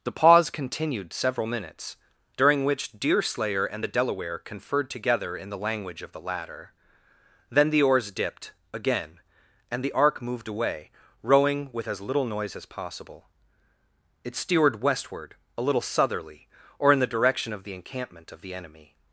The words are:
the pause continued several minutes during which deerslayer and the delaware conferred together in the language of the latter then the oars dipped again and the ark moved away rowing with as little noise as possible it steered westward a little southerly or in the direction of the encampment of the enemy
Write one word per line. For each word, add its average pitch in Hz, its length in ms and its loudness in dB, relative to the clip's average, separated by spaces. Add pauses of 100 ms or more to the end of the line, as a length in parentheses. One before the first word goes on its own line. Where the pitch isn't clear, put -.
the 120 80 -4
pause 170 380 8
continued 131 640 -4
several 127 320 -2
minutes 110 500 -8 (400)
during 139 300 4
which 139 320 -2
deerslayer 110 680 0
and 110 200 -4
the 110 60 -4
delaware 98 500 -2
conferred 131 500 -4
together 104 460 -2
in 90 140 -10
the 101 80 -6
language 101 460 -6
of 82 100 -14
the 85 80 -12
latter 85 500 -8 (760)
then 147 220 2
the 151 120 4
oars 127 300 2
dipped - 400 -8 (200)
again 101 460 -4 (520)
and 127 120 -4
the 139 80 -2
ark 143 300 2
moved 120 260 -6
away 104 440 -4 (300)
rowing 139 520 4
with 113 160 -6
as 101 100 -4
little 127 260 -2
noise 107 300 -4
as 92 100 -10
possible 85 600 -12 (960)
it 127 140 -8
steered 147 440 2
westward 98 540 -4 (220)
a 120 60 -4
little 131 180 2
southerly 90 680 -2 (320)
or 143 140 6
in 139 80 4
the 127 60 2
direction 120 440 0
of 98 140 -8
the 101 100 -8
encampment 90 560 -10
of 87 100 -16
the 92 140 -10
enemy 80 400 -14 (180)